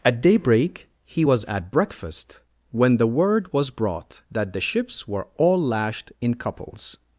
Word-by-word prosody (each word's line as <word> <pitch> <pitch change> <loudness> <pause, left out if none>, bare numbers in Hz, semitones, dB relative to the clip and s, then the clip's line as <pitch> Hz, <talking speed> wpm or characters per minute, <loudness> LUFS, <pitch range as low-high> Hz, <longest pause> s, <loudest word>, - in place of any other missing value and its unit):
At 120 -1 +3
daybreak 160 - +4 0.2
he 165 - -1
was 130 -8 +4
at 100 -4 -5
breakfast 80 -1 -2 0.3
when 125 0 +4
the 115 - +5
word 185 - +1
was 140 -2 +1
brought 105 -8 -5
that 105 -4 -3
the 95 - -4
ships 240 - -2
were 100 -3 -5
all 180 +4 +4
lashed 110 -5 -2
in 120 0 0
couples. - - -6
120 Hz, 160 wpm, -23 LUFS, 110-160 Hz, 0.3 s, the